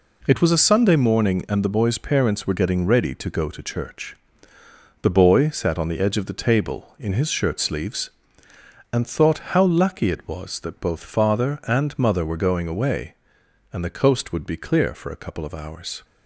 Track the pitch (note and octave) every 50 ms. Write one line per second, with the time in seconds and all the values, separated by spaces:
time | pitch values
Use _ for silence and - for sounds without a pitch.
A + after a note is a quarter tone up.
0 | _ _ _ _ - - C3+ - F3 E3 E3+ D#3+ - - G#3 A#3 A#3+ G3+ E3 D3
1 | B2+ A2+ A2 A2+ A2 G2 F#2 F#2 - - G#2 G2+ G2 G2 G2+ A2 A#2 A#2 A#2 -
2 | - - D3 C#3 C3 A2+ G#2 - - - F#2+ F2 G2 F2+ F#2 F2+ F2 F2+ A#2 B2+
3 | F#2 C#2+ C2 _ - G#2+ - F2 D#2+ D2+ - - - - - F2+ C#2+ - - -
4 | - - - _ _ _ _ _ - _ _ - - - - - - _ _ _
5 | - G2 F2 F#2+ F2+ F2+ F#2 A#2+ D3 D#3 - - - F2+ D#2+ F2 D#2+ E2 E2+ D2+
6 | F#2+ G#2 - A2 G2 - F#2+ - - A#2+ A#2 A2 F#2+ - C2+ - - _ _ _
7 | C3+ G#2 F#2+ A2+ D3+ D#3 - - - E2 D2+ - - - D#2 D2+ D#2+ G#2 - -
8 | - - _ _ _ _ _ _ _ _ - - - - - - - _ - A#2+
9 | A#2+ - - - D#3 D#3 D#3 - - - - F3+ F#3+ F#3 E3+ E3 F#3 F#3+ F#3 -
10 | - F#2+ D#2+ - - - E2 F2+ F2+ F2 - - - E2 - _ - F2+ E2+ D#2
11 | - - - A2 G#2+ G#2+ G#2+ A2 B2 C#3 D3 - - - A#2 C3 D3 D3 - -
12 | B2+ A2+ G2 F2 E2 D#2 E2 D#2+ F#2+ F#2 F#2 F2 E2+ E2 E2 F#2+ B2+ C#3+ G#2+ B1
13 | A#1+ - _ _ _ _ _ _ _ _ _ _ _ _ - F#2 E2+ E2+ _ -
14 | - C#3 C3 - - - - E2+ - - E2 - - - E3 E3 A2 B1 - -
15 | - C#2+ - - - - - F2 D#2+ D2+ D#2+ D#2 D2+ D#2 D#2+ D#2+ D#2+ - - -
16 | - _ _ _ _